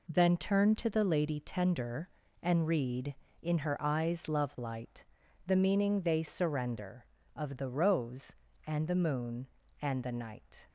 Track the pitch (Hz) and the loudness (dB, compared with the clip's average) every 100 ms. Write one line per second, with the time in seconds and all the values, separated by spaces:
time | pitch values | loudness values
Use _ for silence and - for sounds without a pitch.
0 | - 160 175 175 - 196 208 214 226 214 | 0 4 4 4 2 4 4 4 0 0
1 | 202 151 151 151 - - 180 151 120 120 | 2 2 2 -2 -4 0 2 0 -2 -6
2 | 180 _ _ _ 180 170 160 160 131 123 | -8 _ _ _ 2 2 4 2 2 -2
3 | 135 - - - 170 170 147 143 147 151 | -4 -8 -20 -8 0 0 0 -2 0 0
4 | 165 170 - 151 143 - 117 113 117 - | 0 -2 -2 0 -2 -4 -6 -6 -10 -18
5 | - _ _ _ - 185 190 196 202 202 | -20 _ _ _ 0 2 4 2 2 0
6 | 170 160 160 - 170 143 123 113 101 117 | 2 0 0 -2 0 0 -2 -4 -8 -14
7 | - _ _ - 147 139 135 127 185 165 | -20 _ _ -8 -6 -4 -4 2 2 2
8 | 117 127 - - _ _ - 151 156 180 | -2 -8 -12 -16 _ _ -6 -4 0 0
9 | 165 131 120 120 135 _ _ - 147 131 | 2 0 -4 -6 -10 _ _ -6 -4 -2
10 | 123 120 117 104 - - - | -2 -6 -8 -12 -18 -20 -18